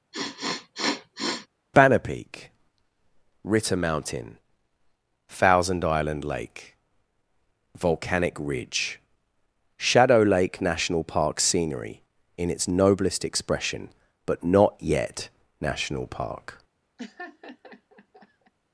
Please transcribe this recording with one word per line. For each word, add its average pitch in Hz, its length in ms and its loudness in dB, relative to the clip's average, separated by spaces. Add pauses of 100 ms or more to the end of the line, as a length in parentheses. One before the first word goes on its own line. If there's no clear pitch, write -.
(1700)
Banner 135 240 8
Peak, - 520 -10 (920)
Ritter 101 360 0
Mountain, 71 580 -4 (960)
Thousand 90 560 2
Island 76 360 -2
Lake, 67 520 -10 (1040)
Volcanic 87 600 -2
Ridge, 69 640 -6 (760)
Shadow 123 440 6
Lake 92 380 2
national 85 420 -2
park 78 380 -2
scenery 67 640 -2 (340)
in 87 140 -4
its - 180 -4
noblest 95 560 2
expression, - 640 -4 (380)
but - 180 -4
not 98 360 6
yet 76 500 -4 (320)
national 65 460 -4
park. - 500 -10 (2250)